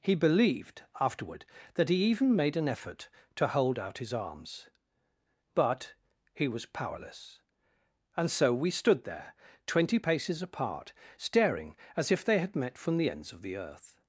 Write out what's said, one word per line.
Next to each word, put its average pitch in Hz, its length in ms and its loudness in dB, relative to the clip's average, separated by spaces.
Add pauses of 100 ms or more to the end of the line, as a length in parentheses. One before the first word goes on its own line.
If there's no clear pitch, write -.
He 190 140 2
believed, 165 640 2 (180)
afterward, 92 460 -4 (300)
that 160 140 2
he 185 160 4
even 233 300 4
made 151 220 2
an 156 100 0
effort - 400 -6 (280)
to 147 120 2
hold 131 300 2
out 98 220 -8
his 117 140 -6
arms. 80 540 -8 (880)
But 131 400 0 (400)
he 147 140 -2
was 120 180 -4
powerless. - 720 -10 (800)
And 170 120 0
so 131 240 4
we 147 180 0
stood - 320 4
there, - 320 -12 (320)
twenty 170 320 4
paces 165 440 0
apart, 110 520 -6 (240)
staring 101 580 0 (200)
as 156 140 -2
if 185 140 2
they 220 140 2
had 185 180 -4
met 127 220 -4
from 165 200 -2
the 160 120 2
ends 76 220 -10
of 90 100 -16
the 95 140 -8
earth. 80 420 -12 (100)